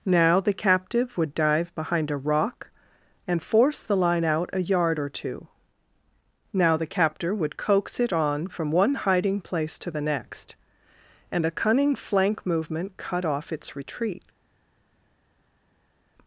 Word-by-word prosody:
Now 175 -1 +5
the 200 +1 +1
captive 205 +6 +1
would 160 -4 -1
dive 160 +2 +2
behind 160 -1 -1
a 145 - -1
rock 150 - -1 0.6
and 175 -2 0
force 245 - +3
the 200 -2 0
line 175 -2 +2
out 160 +2 +1
a 185 - 0
yard 170 -3 +1
or 145 -1 -3
two; - - -7 1.1
now 165 -4 +4
the 165 - -3
captor 170 +2 0
would 165 -8 -3
coax 200 +3 +1
it 240 - +2
on 155 -1 0
from 160 -5 -4
one 195 - +4
hiding 195 -3 +1
place 160 -3 -3
to 175 - -4
the 155 -2 -4
next, 145 -3 -5 0.7
and 175 - -1
a 165 - +1
cunning 265 +10 +2
flank 200 +1 0
movement 165 +2 -3
cut 180 -1 -4
off 150 +2 -3
its 155 - -7
retreat. 185 - -6
175 Hz, 150 wpm, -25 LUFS, 155-195 Hz, 1.1 s, Now